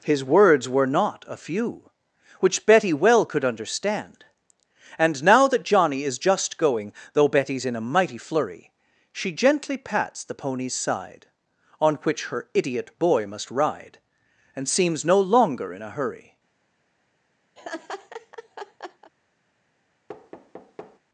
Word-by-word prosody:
his 150 -4 0
words 145 - +6
were 135 +1 +1
not 185 +10 -1
a - - -12
few, 210 +9 -6 0.6
Which 375 - +1
Betty 215 -4 +6
well 215 +10 +5
could 150 -4 -4
understand. 125 - -5 0.7
And 160 -4 +1
now 220 +10 +7
that 245 -3 -2
Johnny 165 -9 +2
is 135 -3 -4
just 190 +4 0
going, 110 -10 -1 0.2
Though 145 -1 +4
Betty's 135 -2 -1
in 125 -2 -4
a - - -7
mighty 130 +1 -1
flurry, - - -5 0.4
She 195 - -5
gently 275 - +1
pats 210 -5 -5
the - - -11
pony's 130 -2 -6
side, - - -6 0.5
On 155 0 +3
which 155 - -3
her - - -8
idiot 415 +2 -3
boy 165 -11 +1
must 105 +1 -11
ride, - - -4 0.6
And 135 0 -7
seems 170 -4 0
no 185 +4 +4
longer 220 +6 +2
in - - -15
a - - -12
hurry. - - -8
160 Hz, 125 wpm, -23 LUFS, 135-205 Hz, 0.7 s, now